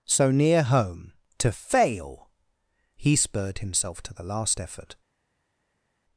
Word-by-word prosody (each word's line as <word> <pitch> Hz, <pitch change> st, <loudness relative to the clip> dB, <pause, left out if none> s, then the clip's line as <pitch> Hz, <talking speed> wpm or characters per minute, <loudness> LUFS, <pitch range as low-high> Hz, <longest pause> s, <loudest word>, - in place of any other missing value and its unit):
So 135 Hz, -2 st, +4 dB
near 155 Hz, +4 st, +4 dB
home, 115 Hz, -, -1 dB, 0.3 s
to -, -, +2 dB
fail! 70 Hz, -1 st, -1 dB, 0.6 s
He 150 Hz, 0 st, +1 dB
spurred 95 Hz, -6 st, 0 dB
himself 95 Hz, -4 st, -2 dB
to -, -, -13 dB
the 85 Hz, -, -17 dB
last 105 Hz, +4 st, -2 dB
effort. -, -, -13 dB
110 Hz, 115 wpm, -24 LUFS, 90-140 Hz, 0.6 s, So